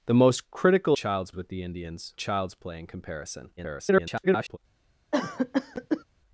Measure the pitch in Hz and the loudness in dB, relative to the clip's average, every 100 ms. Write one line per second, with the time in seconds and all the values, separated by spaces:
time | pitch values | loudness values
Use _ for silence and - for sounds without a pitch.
0 | - 120 127 120 _ - 185 185 165 143 | 4 6 6 4 _ 2 4 4 2 0
1 | 113 98 90 90 90 92 90 87 85 82 | 2 -4 -4 -10 -10 -10 -8 -8 -10 -12
2 | - - - 101 92 - 90 82 82 92 | -14 -10 -4 -4 -4 -8 -12 -12 -12 -14
3 | 87 78 73 - - - 85 71 - 190 | -10 -10 -10 -14 -16 -12 -10 -6 2 2
4 | - - - 185 - - _ _ _ _ | 2 -2 0 0 -2 -14 _ _ _ _
5 | _ 285 - - 254 269 - - - 311 | _ -2 -2 -6 -2 -2 -4 -14 -4 -6
6 | _ _ _ | _ _ _